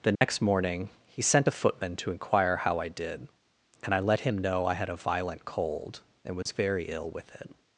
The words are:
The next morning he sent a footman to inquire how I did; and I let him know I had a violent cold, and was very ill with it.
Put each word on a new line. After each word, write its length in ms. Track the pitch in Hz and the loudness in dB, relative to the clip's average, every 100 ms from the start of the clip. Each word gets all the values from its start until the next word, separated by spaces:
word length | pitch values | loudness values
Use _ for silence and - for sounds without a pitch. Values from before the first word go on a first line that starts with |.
The 80 | 110 | 2
next 300 | 101 123 - | 4 2 4
morning 480 | 104 95 90 87 92 - _ | 2 4 2 -2 -8 -12 _
he 140 | - | -4
sent 280 | - 143 139 | 4 4 4
a 100 | - | 2
footman 400 | 113 - 92 87 | 0 2 -6 -4
to 140 | - | -6
inquire 460 | 87 - 101 92 87 | -6 2 4 4 2
how 220 | 90 85 | 0 0
I 80 | 82 | -4
did; 400 | 78 82 82 - _ _ _ _ _ | -6 -8 -8 -12 _ _ _ _ _
and 100 | - | 0
I 60 | 95 | 2
let 220 | 98 107 | 4 2
him 160 | - 101 | 2 0
know 280 | 95 92 | 0 0
I 80 | 90 | 0
had 140 | 90 92 | 0 -4
a 80 | |
violent 480 | 85 - 90 90 82 | -4 -2 -2 -2 -6
cold, 560 | - - 80 76 - - _ _ | -6 -4 -2 -4 -8 -14 _ _
and 140 | - 90 | -8 -6
was 160 | - | -6
very 320 | - 98 98 | -2 0 0
ill 260 | 80 80 80 | -4 -6 -6
with 240 | 80 - | -10 -14
it. 180 | - - - _ | -18 -18 -18 _